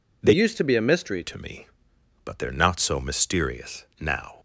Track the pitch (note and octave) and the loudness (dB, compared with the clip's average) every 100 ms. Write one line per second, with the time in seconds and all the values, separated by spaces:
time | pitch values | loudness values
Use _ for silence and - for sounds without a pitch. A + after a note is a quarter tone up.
0 | _ _ G#3 E3 A3 - D#3 A#2 A2+ F3 | _ _ 4 6 4 0 0 2 2 0
1 | - F#2+ E2 - - - - _ _ _ | 0 -6 -6 -12 -14 -14 -20 _ _ _
2 | _ _ - - B1+ C2 F2 F2 - C#2 | _ _ -16 -8 -6 2 2 2 -2 0
3 | C2 - - F2+ C#2 A#1+ - - _ _ | -2 -2 0 0 -2 -4 -14 -16 _ _
4 | D#2 B1+ - - | -4 -4 -8 -18